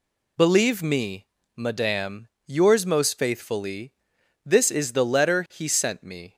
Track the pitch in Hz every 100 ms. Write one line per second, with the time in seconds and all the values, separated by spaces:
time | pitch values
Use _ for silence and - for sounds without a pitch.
0 | _ _ _ - 170 190 233 214 160 143
1 | 107 95 _ _ _ - 117 113 110 101
2 | 98 104 117 _ - 139 190 220 185 151
3 | 143 - 127 120 - 110 98 98 127 _
4 | _ _ _ _ 139 196 - - 131 123
5 | 123 131 151 180 175 - 151 - 123 95
6 | 92 90 87